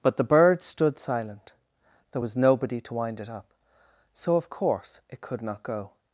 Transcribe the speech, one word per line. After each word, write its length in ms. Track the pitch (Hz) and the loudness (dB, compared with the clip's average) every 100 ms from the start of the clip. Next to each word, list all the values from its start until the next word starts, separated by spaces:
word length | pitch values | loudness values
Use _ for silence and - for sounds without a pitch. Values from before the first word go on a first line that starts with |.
But 160 | 131 127 | 2 0
the 60 | |
bird 400 | 120 151 175 175 | 4 6 6 4
stood 340 | - - 156 135 | -4 0 0 0
silent, 560 | - 123 110 104 - _ _ _ _ _ _ | -6 -6 -6 -14 -20 _ _ _ _ _ _
there 100 | 131 | -6
was 160 | 117 120 | -4 4
nobody 440 | 131 127 120 120 | 4 4 0 -6
to 140 | - | -6
wind 260 | 117 117 110 | -6 -6 -8
it 80 | 107 | -12
up, 240 | 110 _ _ _ _ _ _ _ | -14 _ _ _ _ _ _ _
so 220 | - - 170 | -8 0 0
of 140 | - | 0
course 500 | - 185 98 - - _ | -4 -2 -2 -6 -20 _
it 100 | 135 | -18
could 220 | - 120 | -10 -8
not 200 | 110 101 | -8 -8
go. 300 | - 110 98 _ _ | -8 -8 -10 _ _